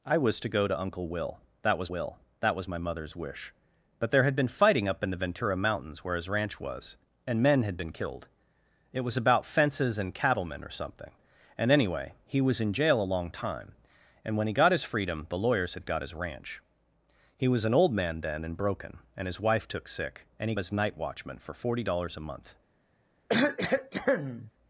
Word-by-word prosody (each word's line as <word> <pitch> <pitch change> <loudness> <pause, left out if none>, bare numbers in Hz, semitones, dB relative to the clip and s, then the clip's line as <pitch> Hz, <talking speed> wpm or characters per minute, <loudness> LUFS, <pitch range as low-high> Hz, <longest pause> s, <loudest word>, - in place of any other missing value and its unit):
I - - +3
was 120 -9 +3
to - - -3
go 100 -2 +2
to 95 -1 -1
Uncle 90 -2 -5
Will 85 0 -5 0.2
that - - +3
was 90 -1 -4
Will 90 0 -6 0.2
that - - +3
was 95 -1 -5
my 85 -2 -5
mother's 85 -2 -6
wish; - - -9 0.5
but 115 -1 -2
there 135 -1 +8
had 140 +1 +3
been 140 -3 +3
fighting 165 - +5
up 95 - -2
in 105 - 0
the 90 - -3
Ventura 95 +1 -2
Mountains 95 -7 -1
where 90 -1 -2
his 85 +1 -4
ranch 105 0 -1
was, - - -8 0.3
and 120 -2 0
men 140 -2 +6
had 100 -4 -4
been 85 -2 -6
killed. - - -8 0.6
It 130 - -3
was 125 -1 0
about 125 -1 +5
fences 140 -7 +3
and 95 -3 -3
cattlemen - - 0
or - - -11
something, - - -9 0.4
and 115 +5 +3
anyway 115 - +3
he 135 - +1
was 130 -3 +4
in 105 -3 0
jail 150 -6 +4
a 95 - -2
long 90 -2 -2
time, - - -6 0.5
and 110 -1 -3
when 110 0 +1
he - - -1
got 175 - +7
his 180 - +3
freedom 90 -8 -3
the 90 - -3
lawyers 95 -5 +2
had - - -9
got - - -2
his - - -8
ranch. - - -8 0.8
He 130 - +2
was 120 -3 +3
an 110 - +2
old 180 +4 +6
man, 85 -5 -1
then, 80 0 -4
and 80 +1 -6
broken, 100 +1 -4 0.2
and 95 -1 -5
his 90 0 -4
wife 110 0 +2
took - - -7
sick, - - -3
and 110 - -2
he 110 - -2
as 95 0 -2
night 105 -1 0
watchman - - -8
for - - -12
forty 120 -1 -2
dollars 90 -3 -2
a 80 - -11
month. 75 -4 -12
100 Hz, 210 wpm, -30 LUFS, 90-120 Hz, 0.8 s, there